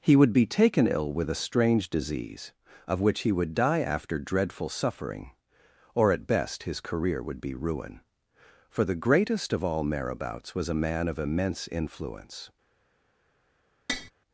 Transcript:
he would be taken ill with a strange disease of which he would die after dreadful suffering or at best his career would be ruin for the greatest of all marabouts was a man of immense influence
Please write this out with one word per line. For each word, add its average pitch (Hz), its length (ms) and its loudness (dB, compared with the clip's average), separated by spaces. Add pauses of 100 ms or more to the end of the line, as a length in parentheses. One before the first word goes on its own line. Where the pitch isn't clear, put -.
he 147 140 6
would 139 180 8
be 117 120 6
taken 190 420 4
ill 76 260 0
with 76 160 0
a 76 60 0
strange 117 540 2
disease 67 640 -4 (340)
of 90 140 0
which 104 200 2
he 113 100 2
would 85 240 0
die 143 260 2
after 78 380 -2
dreadful 90 500 -2
suffering 52 600 -6 (640)
or 110 160 6
at 71 160 -2
best - 360 0
his - 180 -6
career 82 420 -2
would 67 180 -8
be 67 120 -6
ruin 65 480 -4 (680)
for - 160 0
the 90 100 0
greatest 156 580 2
of 85 100 -2
all 80 200 0
marabouts 64 720 -4
was 85 140 -2
a 82 40 -2
man 80 340 0
of 78 120 -4
immense 82 480 -2
influence 73 840 -8 (1800)